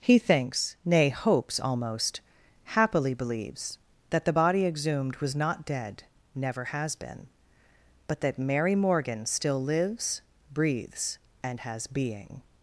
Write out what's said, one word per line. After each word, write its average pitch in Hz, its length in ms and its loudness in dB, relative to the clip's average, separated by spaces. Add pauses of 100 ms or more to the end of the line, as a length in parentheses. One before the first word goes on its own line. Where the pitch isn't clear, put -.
He 247 180 8
thinks, 139 640 0
nay 165 260 6
hopes - 500 2
almost 120 600 -2 (440)
happily 165 500 2
believes 117 640 -6 (320)
that 165 160 0
the 165 80 4
body 175 340 4
exhumed 147 520 -2
was 139 200 -4
not 156 300 -2
dead 120 380 -8 (300)
never 131 300 -4
has 151 320 -4
been - 300 -12 (840)
but - 140 -2
that 139 160 -2
Mary 143 360 2
Morgan 151 520 0
still 139 360 -2
lives, 170 600 -2 (300)
breathes, 139 680 -2 (260)
and 123 160 -6
has 113 260 -8
being! 127 560 -4 (200)